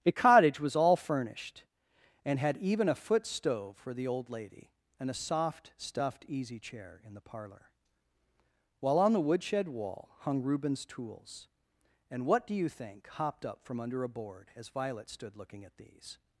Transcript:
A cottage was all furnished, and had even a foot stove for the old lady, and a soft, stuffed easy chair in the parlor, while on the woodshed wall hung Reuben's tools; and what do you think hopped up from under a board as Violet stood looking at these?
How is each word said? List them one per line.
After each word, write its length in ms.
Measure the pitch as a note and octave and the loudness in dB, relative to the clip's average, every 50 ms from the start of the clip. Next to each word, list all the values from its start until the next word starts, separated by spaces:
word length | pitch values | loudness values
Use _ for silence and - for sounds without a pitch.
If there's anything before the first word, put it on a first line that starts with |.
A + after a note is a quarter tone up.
| _ | _
A 80 | F3 | 2
cottage 480 | - - - B3 A#3+ A#3 F3 D3+ C3+ - | 2 6 8 10 10 10 10 8 4 2
was 160 | D3 C#3+ - | -4 -2 2
all 200 | D3+ D#3+ F3 F3+ | 4 6 6 6
furnished, 680 | - - - D3+ C3+ B2 A2 G#2+ - - - _ - - _ _ _ _ _ _ _ _ _ _ _ _ | 4 2 -2 -2 -2 -2 -4 -8 -12 -14 -14 _ -18 -20 _ _ _ _ _ _ _ _ _ _ _ _
and 140 | C#3+ C#3+ C3 | -2 0 2
had 180 | C#3+ D3 C#3+ | 2 0 0
even 320 | - G3 F#3 G#3+ G#3+ G#3+ F3 | 0 0 0 2 2 2 2
a 60 | C#3 | 2
foot 320 | - - - G#3+ A3 A3 | 0 0 0 0 0 0
stove 500 | - - - - D#3 B2 G#2+ G2+ G2 G2+ | -2 -10 -2 -2 -2 -2 -2 -4 -10 -14
for 160 | - - C3 B2 | -12 -10 -8 -6
the 140 | B2 B2+ | -4 -4
old 220 | B2+ B2 B2+ B2 A#2 | -2 -4 -4 -6 -8
lady, 420 | A#2+ A2+ G#2+ G2 - - - _ _ _ _ _ _ _ | -10 -10 -10 -12 -16 -20 -20 _ _ _ _ _ _ _
and 100 | C3+ C3 | -8 -6
a 40 | C3 | -6
soft, 600 | - - - E3 D#3 E3 D#3+ D#3+ - _ - _ | -6 -4 -2 0 0 0 -2 -4 -8 _ -20 _
stuffed 480 | _ - - - - C#3 C3+ - - - | _ -14 -6 -4 -2 -2 -2 -4 -8 -12
easy 320 | - C#3+ C3+ B2+ A#2 A#2+ A2 | -8 -6 -6 -6 -6 -10 -12
chair 420 | - - - A2+ F#2+ F2+ E2+ F2 - | -12 -12 -14 -12 -14 -16 -18 -20 -18
in 100 | A2 G2+ | -16 -18
the 80 | G2+ | -16
parlor, 500 | _ - - A2+ G#2+ G2+ F#2+ G2 - _ _ _ _ _ _ _ _ _ _ _ _ _ _ _ _ _ _ _ _ _ _ _ | _ -12 -12 -10 -10 -12 -14 -20 -20 _ _ _ _ _ _ _ _ _ _ _ _ _ _ _ _ _ _ _ _ _ _ _
while 180 | - C3+ C#3+ | 0 2 4
on 160 | E3+ G3 G#3+ A3+ | 6 6 6 6
the 80 | G3+ | 4
woodshed 460 | D3+ C#3+ E3 F#3 - - G#3+ G3+ G3 | 4 4 2 2 2 0 -2 -2 -2
wall 420 | E3+ C3 A2+ G#2 F#2+ F#2 - - _ - _ | -2 -6 -6 -6 -8 -8 -12 -16 _ -20 _
hung 220 | - D3 C#3 C3+ | -4 -2 -2 0
Reuben's 440 | B2 C3+ C#3+ C#3+ C#3 D3 C#3 C3 - | 0 0 -2 0 0 -2 -2 -2 -4
tools; 640 | - - - B2 A2 G#2 - - - - - - _ _ _ _ _ _ _ _ _ _ _ _ _ | -12 -10 -10 -10 -10 -12 -14 -16 -20 -20 -20 -20 _ _ _ _ _ _ _ _ _ _ _ _ _
and 160 | C3+ B2 B2 | -8 -4 2
what 220 | C#3 G#3 B3 A#3+ | 2 2 2 2
do 80 | - G#3 | -2 -2
you 120 | G3+ F3 | -2 -2
think 400 | D3+ - - B2 G#2 G2 G#2 - | -2 -4 -8 -14 -14 -14 -18 -20
hopped 380 | - - - D#3 D3+ - _ - | -14 -6 -4 -4 -4 -4 _ -10
up 180 | A#2 G#2 _ _ | -10 -10 _ _
from 160 | - B2+ A#2 | -8 -6 -6
under 240 | A#2 A#2+ B2 C3 B2+ | -4 -4 -4 -4 -4
a 60 | A#2+ | -6
board 400 | A2+ A#2 A2 G2+ F#2 F#2 F#2+ - - | -6 -10 -10 -10 -14 -16 -20 -20 -18
as 140 | A#2 A2+ - | -16 -16 -10
Violet 400 | _ C3+ C3 C3+ B2+ G#2+ G2 - | _ -6 -4 -4 -6 -8 -10 -12
stood 280 | - - B2 G#2+ G2+ | -14 -12 -12 -12 -12
looking 260 | G#2+ F#2+ - - G2+ G2+ | -14 -16 -14 -14 -16 -16
at 140 | F2+ _ | -18 _
these? 400 | - - - - - - - - _ _ _ _ _ | -20 -20 -20 -20 -20 -20 -20 -20 _ _ _ _ _